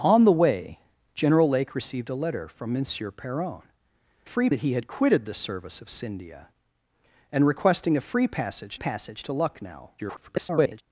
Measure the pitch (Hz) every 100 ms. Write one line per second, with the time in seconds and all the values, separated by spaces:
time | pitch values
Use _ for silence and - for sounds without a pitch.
0 | 156 226 220 165 170 98 85 - _ _
1 | _ - 147 160 156 135 139 135 - 127
2 | 117 131 160 120 80 - 117 123 135 -
3 | 104 - 131 135 180 92 _ _ _ _
4 | _ _ - 240 247 131 139 123 - -
5 | 277 175 107 104 - 95 87 - - -
6 | 117 95 87 71 73 _ _ _ _ _
7 | _ _ _ 143 143 139 196 170 175 147
8 | - 240 254 - 107 - 101 - - 110
9 | - 110 - 139 160 - 95 71 - _
10 | 104 - - - - 165 143 110 _